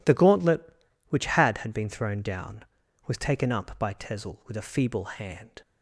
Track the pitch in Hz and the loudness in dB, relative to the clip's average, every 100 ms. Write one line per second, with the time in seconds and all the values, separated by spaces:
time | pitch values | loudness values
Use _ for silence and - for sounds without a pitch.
0 | - 131 175 202 170 156 - _ _ _ | 4 8 8 8 4 0 -4 _ _ _
1 | _ 143 - - 135 104 113 110 107 - | _ -4 0 4 4 2 -6 -4 -6 -4
2 | 110 104 104 92 87 104 - _ _ _ | -4 -4 -4 -6 -10 -14 -20 _ _ _
3 | - 123 - 139 127 117 - - 107 92 | -8 -4 -2 0 0 0 -4 -4 -4 -4
4 | - 104 98 - - 104 - - 127 107 | -10 -8 -8 -14 -10 -10 -4 -2 0 -2
5 | 95 - 101 82 110 - _ _ | -6 -10 -12 -12 -18 -20 _ _